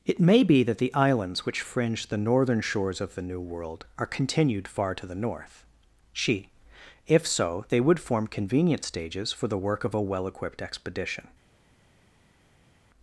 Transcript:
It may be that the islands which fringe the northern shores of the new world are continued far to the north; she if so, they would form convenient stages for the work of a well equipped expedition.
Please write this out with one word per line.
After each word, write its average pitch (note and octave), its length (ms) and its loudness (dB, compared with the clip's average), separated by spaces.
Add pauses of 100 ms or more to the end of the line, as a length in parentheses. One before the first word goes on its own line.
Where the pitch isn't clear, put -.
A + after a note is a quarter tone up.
It - 140 -2
may G3+ 240 8
be D3 200 6
that A2+ 140 0
the B2+ 160 0
islands A#2+ 520 2
which - 160 -4
fringe A#2 460 -2
the A2 100 -2
northern A#2+ 440 4
shores F#2+ 400 -2
of G2 140 -8
the G2 60 -6
new F2+ 200 -8
world E2+ 440 -10 (120)
are B2 80 -2
continued B2+ 640 0
far F#2+ 280 -4
to - 100 -12
the F2+ 100 -12
north; F#2+ 500 -8 (480)
she - 360 -2 (580)
if D#3 200 4
so, F2+ 420 -2
they B2 100 4
would D#3 200 4
form A2 280 0
convenient B2+ 560 0
stages F2+ 480 -6
for - 160 -4
the G#2 100 -2
work G2+ 260 -2
of G#2 100 -2
a G#2+ 80 0
well F#2+ 260 -2
equipped - 340 -8
expedition. - 680 -8 (1700)